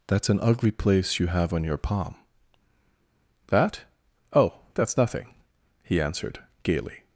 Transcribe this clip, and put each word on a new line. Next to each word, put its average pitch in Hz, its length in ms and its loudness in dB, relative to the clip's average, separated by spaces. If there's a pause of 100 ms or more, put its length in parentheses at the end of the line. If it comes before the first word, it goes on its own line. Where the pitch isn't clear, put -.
That's 98 220 0
an 98 120 4
ugly 117 300 2
place 98 480 0
you 90 80 2
have 87 260 0
on 82 100 -2
your 78 140 -2
palm." - 380 -4 (1300)
"That? 139 320 2 (520)
Oh, 113 280 2 (120)
that's - 240 -2
nothing," - 380 -2 (480)
he 85 180 0
answered, - 380 -6 (240)
gaily. 73 400 -4 (120)